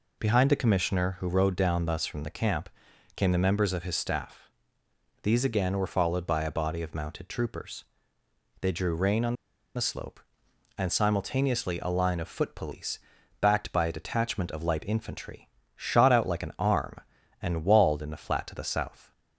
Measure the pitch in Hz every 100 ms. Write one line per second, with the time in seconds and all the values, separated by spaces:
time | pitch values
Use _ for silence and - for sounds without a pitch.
0 | _ _ 107 120 139 143 120 95 - 92
1 | 90 92 90 92 98 92 92 87 85 80
2 | - 78 76 - 113 80 - - - -
3 | _ - 95 90 95 101 101 90 87 -
4 | - 78 65 - _ _ _ _ _ _
5 | _ _ 104 120 131 110 92 98 92 -
6 | 85 90 90 78 78 78 78 85 80 80
7 | 76 - 85 - 120 - - - _ _
8 | _ _ _ _ _ _ 95 87 90 82
9 | 95 110 120 123 _ _ _ 123 - -
10 | - - _ _ _ _ _ - 92 -
11 | 107 104 - 135 139 120 - 87 90 90
12 | 92 87 80 - 147 - 76 - - -
13 | _ _ _ _ 104 104 - - 82 76
14 | - 117 117 - 87 78 82 78 - 110
15 | - - - - _ _ _ _ - 120
16 | 131 120 92 85 - - 104 90 - -
17 | - _ _ _ 90 85 80 107 85 73
18 | 76 78 - 73 - - 73 - 69 -
19 | - _ _